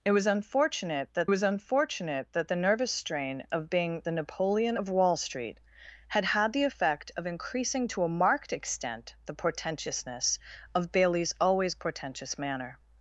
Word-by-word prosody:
It 200 - +4
was 205 0 +4
unfortunate 205 - +1
that 175 +2 0
was 200 0 +4
unfortunate 200 - 0
that 170 -1 -1
the 180 - 0
nervous 215 +7 +3
strain 135 - -3
of 160 -1 -2
being 170 -2 0
the 165 0 -3
Napoleon 205 +8 +1
of 200 -3 -3
Wall 185 -2 +4
Street 125 -5 -5 0.5
had 210 - +2
had 210 +2 +3
the 280 - +2
effect 155 - 0
of 170 - -5
increasing 245 +8 -2
to 195 -4 -1
a 170 - +2
marked 180 - +2
extent - - -5
the - - -8
portentousness 130 -6 -1 0.4
of 175 -1 0
Bailey's 175 -3 +3
always 185 0 +4
portentous 135 -6 -6
manner. 135 -3 -5
180 Hz, 155 wpm, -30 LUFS, 160-205 Hz, 0.5 s, It